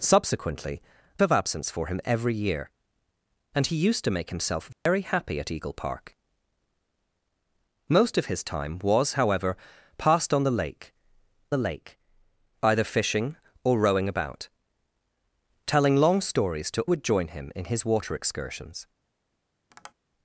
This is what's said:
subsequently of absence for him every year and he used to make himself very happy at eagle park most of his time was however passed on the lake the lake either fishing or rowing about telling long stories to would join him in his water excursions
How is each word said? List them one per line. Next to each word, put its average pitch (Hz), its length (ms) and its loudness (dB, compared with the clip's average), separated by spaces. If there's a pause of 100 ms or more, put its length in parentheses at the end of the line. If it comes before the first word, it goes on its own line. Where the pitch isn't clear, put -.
subsequently - 760 0 (380)
of 190 100 4
absence 95 400 0
for 80 180 -4
him 90 180 -4
every 117 280 0
year 98 360 -2 (840)
and 139 120 2
he 165 100 -4
used 196 300 0
to 101 100 0
make 82 140 -4
himself 82 380 -4
very 165 340 -2
happy - 380 -4
at 73 120 -6
eagle 76 220 -6
park - 420 -10 (1700)
most 202 280 4
of - 100 -2
his 92 160 -4
time 78 380 -6
was 110 320 2
however 95 440 0 (400)
passed 160 340 2
on 143 120 2
the 127 140 2
lake - 360 -8 (580)
the 135 140 0
lake - 340 -6 (640)
either 110 220 4
fishing 113 540 -2 (260)
or 127 160 4
rowing 98 300 4
about 82 400 -6 (1160)
telling 143 300 4
long 170 240 6
stories 85 520 -2
to - 140 -2
would 170 180 -2
join 95 240 2
him 76 260 -10
in 90 120 -8
his 107 180 -4
water 110 320 0
excursions - 720 -8 (1400)